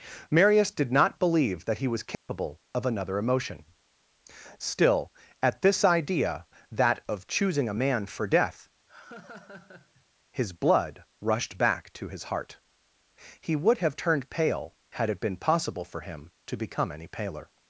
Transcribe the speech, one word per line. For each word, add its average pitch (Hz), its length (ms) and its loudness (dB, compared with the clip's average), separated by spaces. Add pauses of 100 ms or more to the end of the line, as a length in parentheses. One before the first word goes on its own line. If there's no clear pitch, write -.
(300)
Marius 208 400 6
did 131 200 0
not 143 280 4
believe 147 460 2
that 113 120 0
he 131 100 -2
was 117 140 -2
capable 85 580 -8 (140)
of 127 140 -2
another 98 320 -2
emotion. 127 460 -2 (920)
Still, 107 560 2 (300)
at 127 180 0
this 196 240 4
idea, 147 640 0 (240)
that 120 360 2
of 101 200 -6
choosing 143 420 0
a 104 100 -2
man 120 300 0
for - 180 -6
death, 110 440 0 (1600)
his 104 220 -2
blood 127 500 0 (160)
rushed 110 380 -2
back - 340 0
to - 160 -10
his 85 160 -10
heart. - 380 -6 (800)
He 160 160 0
would 208 220 2
have 156 180 -2
turned 156 320 -2
pale, 101 480 -4 (140)
had 113 180 0
it 98 100 -2
been 101 160 -2
possible 123 480 -2
for - 160 -10
him 80 320 -12 (140)
to - 100 -6
become 107 340 -4
any 80 180 -12
paler. 92 440 -8 (180)